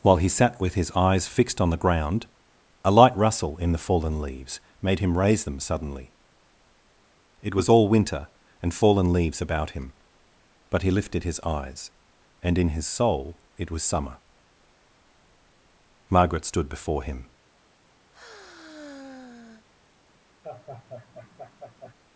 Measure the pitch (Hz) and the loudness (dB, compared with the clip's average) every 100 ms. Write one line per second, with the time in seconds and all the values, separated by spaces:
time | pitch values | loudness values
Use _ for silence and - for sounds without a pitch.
0 | 104 90 90 - 120 - 92 92 82 92 | 6 6 4 2 2 2 -2 -2 -2 2
1 | 92 95 - - 120 - 87 82 92 82 | 2 2 0 0 0 2 0 2 0 0
2 | 76 107 - _ _ _ _ _ 95 104 | 0 -4 -6 _ _ _ _ _ 4 8
3 | 127 95 107 - 78 78 85 82 - 90 | 8 6 0 0 -6 -2 0 0 0 0
4 | 80 76 71 65 65 - _ _ 95 95 | 0 -4 -6 -10 -14 -16 _ _ -2 0
5 | 98 87 98 110 - 69 - 78 76 69 | 0 2 2 2 -2 -10 -6 -6 -6 -12
6 | 64 _ _ _ _ _ _ _ _ _ | -16 _ _ _ _ _ _ _ _ _
7 | _ _ _ _ 104 95 90 117 104 110 | _ _ _ _ -4 -2 4 6 6 4
8 | 98 69 73 _ _ _ 90 - 107 101 | 2 -4 -10 _ _ _ -6 2 4 4
9 | 90 87 82 - 82 80 78 73 67 _ | 4 2 0 -4 -6 -4 -4 -8 -12 _
10 | _ _ _ _ _ _ _ 90 95 95 | _ _ _ _ _ _ _ -2 0 0
11 | - 87 85 80 85 76 67 67 - _ | -2 -6 -6 -6 -6 -6 -8 -14 -18 _
12 | _ _ _ _ 90 85 87 78 78 - | _ _ _ _ 0 2 2 -2 -6 -2
13 | 120 76 69 - _ - 85 82 - 85 | 0 0 -6 -16 _ -12 -8 -6 -4 -4
14 | 69 67 _ _ _ _ _ _ _ _ | -6 -12 _ _ _ _ _ _ _ _
15 | _ _ _ _ _ _ _ _ _ _ | _ _ _ _ _ _ _ _ _ _
16 | _ 92 87 80 - 87 69 - - 73 | _ 4 4 0 -4 -4 -4 -8 -6 -6
17 | 65 64 62 _ _ _ _ _ _ _ | -6 -12 -14 _ _ _ _ _ _ _
18 | _ - - 415 370 339 320 311 294 277 | _ -20 -20 -20 -20 -20 -20 -20 -18 -18
19 | 269 262 254 240 233 220 _ _ _ _ | -18 -20 -20 -20 -20 -20 _ _ _ _
20 | _ _ _ _ 156 113 - 127 _ 123 | _ _ _ _ -18 -18 -18 -20 _ -20
21 | - - - _ - _ 131 _ - _ | -18 -20 -20 _ -20 _ -20 _ -20 _
22 | _ | _